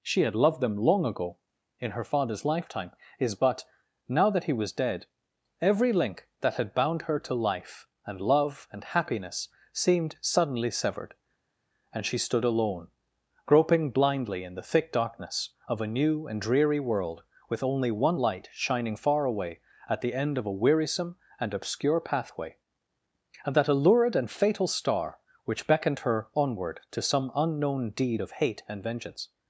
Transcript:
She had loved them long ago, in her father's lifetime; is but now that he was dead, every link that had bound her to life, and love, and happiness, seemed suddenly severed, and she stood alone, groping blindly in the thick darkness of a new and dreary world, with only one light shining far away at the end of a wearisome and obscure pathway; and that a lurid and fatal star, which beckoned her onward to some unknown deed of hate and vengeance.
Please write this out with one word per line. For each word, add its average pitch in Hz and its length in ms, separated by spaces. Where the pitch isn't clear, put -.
She - 180
had 120 120
loved 135 280
them 110 160
long 156 280
ago, 90 320
in 113 120
her 113 120
father's 120 400
lifetime; 151 480
is 117 160
but 127 300
now 170 240
that 185 140
he 151 80
was 110 200
dead, 110 320
every 208 320
link 127 340
that - 160
had 113 180
bound 156 300
her 151 160
to - 160
life, 101 520
and 98 160
love, 143 520
and 104 120
happiness, - 640
seemed 175 480
suddenly 123 520
severed, - 420
and 110 100
she - 140
stood 117 260
alone, 110 440
groping 156 440
blindly 123 540
in 90 120
the 92 60
thick - 300
darkness - 640
of 110 120
a 110 80
new 151 400
and 107 140
dreary 147 380
world, 98 440
with 120 160
only 131 260
one 135 300
light 104 340
shining 117 440
far 147 300
away 98 340
at - 120
the 120 140
end 143 220
of 113 100
a 101 60
wearisome 156 640
and 104 160
obscure 147 460
pathway; - 560
and 135 80
that 147 140
a 147 60
lurid 214 420
and 123 160
fatal 202 340
star, 92 540
which - 240
beckoned 151 320
her 113 340
onward 110 460
to - 100
some 131 360
unknown 143 540
deed 120 300
of 98 140
hate 120 340
and 104 160
vengeance. - 460